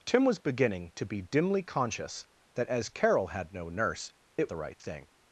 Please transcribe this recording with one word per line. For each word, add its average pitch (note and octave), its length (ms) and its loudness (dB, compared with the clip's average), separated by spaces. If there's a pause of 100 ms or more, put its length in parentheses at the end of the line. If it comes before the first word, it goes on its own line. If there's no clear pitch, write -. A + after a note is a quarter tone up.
Tim B3+ 200 6
was A#3 140 4
beginning A#2 560 0
to - 100 -4
be G2+ 160 -4
dimly F3 420 2
conscious A2+ 640 -4 (300)
that A#2+ 120 -2
as A#2+ 220 -2
Carol E3 380 2
had F2+ 260 -6
no F2 160 -6
nurse, F2+ 420 -2 (260)
it D#3 140 0
the F2 80 -8
right D2 260 -8
thing. D2 260 -10 (240)